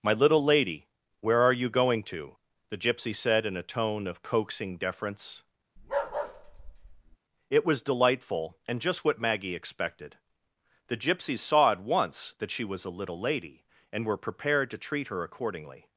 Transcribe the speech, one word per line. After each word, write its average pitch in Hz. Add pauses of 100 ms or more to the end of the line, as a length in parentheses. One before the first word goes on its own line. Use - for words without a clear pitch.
"My 107
little 147
lady, 135 (320)
where 113
are 127
you 123
going 123
to?" 73 (340)
the 107
gypsy 110
said 110
in 98
a 87
tone 107
of 87
coaxing 101
deference. 98 (2000)
It 147
was 147
delightful 123 (100)
and 120
just -
what 143
Maggie 101
expected; - (720)
the 120
gypsies 139
saw 147
at 95
once 117
that 104
she 120
was 95
a 90
little 90
lady, 95 (300)
and 113
were 107
prepared 139
to 113
treat 147
her 90
accordingly. 82 (100)